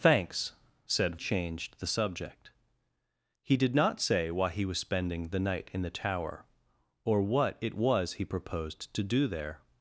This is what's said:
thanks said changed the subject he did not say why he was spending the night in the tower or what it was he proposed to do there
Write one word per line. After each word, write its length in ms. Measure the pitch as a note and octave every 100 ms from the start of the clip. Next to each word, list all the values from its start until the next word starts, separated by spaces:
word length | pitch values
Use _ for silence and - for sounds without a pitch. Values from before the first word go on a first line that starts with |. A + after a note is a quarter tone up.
thanks 520 | F3 B2+ F2 - - - _ _ -
said 280 | - F2+
changed 640 | E2 - G2 E2+ E2 - -
the 80 | F#2+
subject 640 | - G#2 F2 - - - _ _ _ _ _ _ _ _ _
he 140 | - C3
did 180 | C3
not 240 | C3+ D#3+ -
say 320 | - G2 E2
why 200 | F2+ F#2
he 160 | F2+ F#2+
was 120 | F2+
spending 500 | - F#2 F2+ E2+ E2+
the 100 | F#2
night 320 | F#2+ F#2 -
in 80 | G2
the 80 | F2
tower 560 | - G2+ F2+ E2 - - _ _ _ _ _
or 200 | - G#2
what 340 | G2 B2+ A#2+ -
it 100 | A2+
was 400 | - B2 A2+ F2 -
he 60 | G2
proposed 680 | F#2 - E2+ D#2+ - -
to 100 | -
do 240 | G2 B2 C#3
there 360 | E2 D2+ D2 _ _